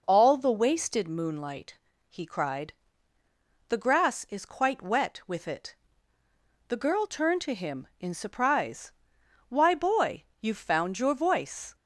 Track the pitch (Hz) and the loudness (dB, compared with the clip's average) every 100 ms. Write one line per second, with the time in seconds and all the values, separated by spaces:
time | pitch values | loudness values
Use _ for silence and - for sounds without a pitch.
0 | - 196 247 277 262 214 240 330 - 233 | 6 8 8 6 2 2 2 2 -2 -4
1 | 170 165 165 151 147 139 - - _ _ | -2 -4 -4 -4 -8 -10 -14 -20 _ _
2 | _ - 160 - 143 135 156 _ _ _ | _ -12 -8 -4 -2 -4 -8 _ _ _
3 | _ _ _ _ _ _ _ 226 247 302 | _ _ _ _ _ _ _ -2 2 2
4 | - - - - - - 262 269 180 240 | 2 -2 -12 -12 -14 -2 -2 -2 -2 0
5 | 247 - - 175 - 147 - - _ _ | -2 -6 -8 -8 -6 -10 -12 -20 _ _
6 | _ _ _ _ _ _ _ 240 277 392 | _ _ _ _ _ _ _ -4 0 0
7 | 427 - 320 359 - 208 170 135 - _ | -2 0 0 0 -2 -6 -6 -6 -12 _
8 | 180 175 196 - 254 277 127 - - _ | -8 -6 -10 -2 0 2 -2 -10 -18 _
9 | _ _ _ _ _ 262 330 330 349 440 | _ _ _ _ _ 2 4 4 2 2
10 | 185 - _ _ 214 208 - 160 175 185 | 0 -2 _ _ -4 -4 0 0 0 0
11 | 262 269 339 277 135 - - _ | 0 0 2 0 -2 -12 -16 _